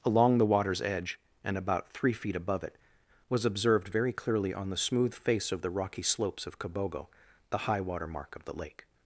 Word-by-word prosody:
Along 120 +1 +7
the 110 - +7
water's 100 -3 +3
edge, 90 -3 -2 0.2
and 100 -1 -2
about 95 -2 -2
three 130 -3 +2
feet 105 -4 -5
above 90 +1 -2
it, - - -9 0.5
was 125 -2 +1
observed 105 -2 +4
very 110 +5 +1
clearly 105 -5 -1
on 95 0 -6
the 95 - -5
smooth 125 +5 +3
face 115 -4 0
of 95 - -3
the 90 - -2
rocky 95 +1 -4
slopes - - +1
of - - -12
Kabogo 95 +1 -5 0.4
the - - -1
high 105 -3 0
water 90 -3 -5
mark 80 -2 -10
of - - -16
the - - -8
lake. - - -11
100 Hz, 205 wpm, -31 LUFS, 95-115 Hz, 0.5 s, Along